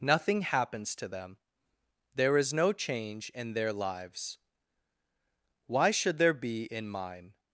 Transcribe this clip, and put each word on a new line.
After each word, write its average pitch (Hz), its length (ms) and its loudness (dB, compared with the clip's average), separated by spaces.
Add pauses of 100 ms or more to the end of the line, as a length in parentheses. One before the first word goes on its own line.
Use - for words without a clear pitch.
Nothing 170 380 4
happens 120 540 -2
to 110 120 -8
them. 92 300 -10 (760)
There 135 200 4
is 143 200 2
no 175 180 4
change 110 640 -6
in 117 180 -8
their 110 180 0
lives. 95 680 -6 (1300)
Why 143 240 4
should 180 260 0
there 165 160 6
be 117 320 -4
in 113 240 -8
mine? 92 480 -10 (180)